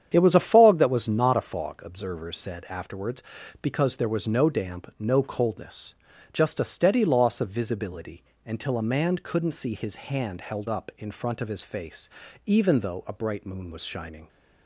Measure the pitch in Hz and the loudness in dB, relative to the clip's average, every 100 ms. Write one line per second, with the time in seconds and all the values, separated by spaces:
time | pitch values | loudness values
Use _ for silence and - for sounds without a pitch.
0 | _ 170 180 170 - 226 226 170 131 123 | _ 4 6 6 8 10 10 8 2 2
1 | 113 107 123 123 - 92 76 - - 87 | 2 2 4 2 0 -6 -6 -10 -12 -8
2 | 95 85 82 - 98 87 - 92 - 95 | -8 -8 -6 -4 -4 -6 -10 -10 -10 -6
3 | 101 127 - - - - 143 - 139 - | -6 -8 -14 -20 -20 -8 -6 0 0 0
4 | 117 110 113 113 156 135 92 90 - _ | -2 -2 0 2 2 0 -6 -10 -14 _
5 | 110 131 135 - 120 101 - - - _ | 2 2 0 -2 -2 -2 -14 -12 -12 _
6 | _ - - - 156 - 123 - 175 240 | _ -20 -10 0 0 0 -2 2 4 4
7 | 202 123 120 - 107 107 113 110 101 87 | 2 4 2 2 -4 -2 -2 -2 -4 -8
8 | 82 87 _ _ - 110 143 120 110 135 | -14 -16 _ _ -8 -6 -2 -2 0 0
9 | 170 180 - 170 165 - 123 104 107 - | 0 -2 -2 -2 -2 -2 -4 -4 -4 -6
10 | - 139 113 90 - 107 104 104 - - | -4 -4 -4 -8 -8 -8 -4 -6 -8 -12
11 | 107 - 120 117 110 101 - 104 80 - | -12 -6 -6 -4 -4 -4 -4 -6 -8 -10
12 | - - - - - 208 190 135 98 90 | -12 -14 -20 -14 2 4 4 2 0 -6
13 | - 101 110 104 101 92 90 82 - 92 | -10 -6 -4 -4 -8 -10 -10 -8 -6 -6
14 | 82 80 80 _ _ _ | -10 -16 -20 _ _ _